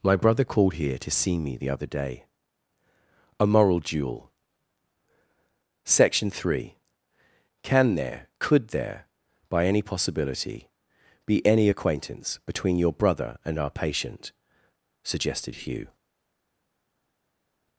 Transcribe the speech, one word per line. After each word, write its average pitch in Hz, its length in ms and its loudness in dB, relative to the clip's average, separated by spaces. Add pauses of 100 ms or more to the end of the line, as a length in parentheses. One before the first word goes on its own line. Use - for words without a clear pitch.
My 98 120 4
brother 113 280 4
called 98 320 2
here 71 220 -2
to - 140 -8
see 90 260 0
me 71 200 -4
the 67 120 -4
other 69 160 -4
day." 69 400 -6 (1120)
A 104 60 6
MORAL 101 360 4
DUEL. 67 500 -6 (1500)
Section 104 460 2
three" 69 460 -4 (880)
Can 131 300 2
there, 64 340 -6 (120)
could 131 300 2
there, 53 360 -6 (420)
by 87 200 0
any 104 160 2
possibility, 71 880 -6 (560)
be 104 180 0
any 107 240 6
acquaintance - 800 -2
between 90 340 0
your 85 140 2
brother 69 500 0
and 78 160 -4
our 73 100 -2
patient?" - 600 -6 (720)
suggested - 640 -6
Hugh. 55 220 -8 (1900)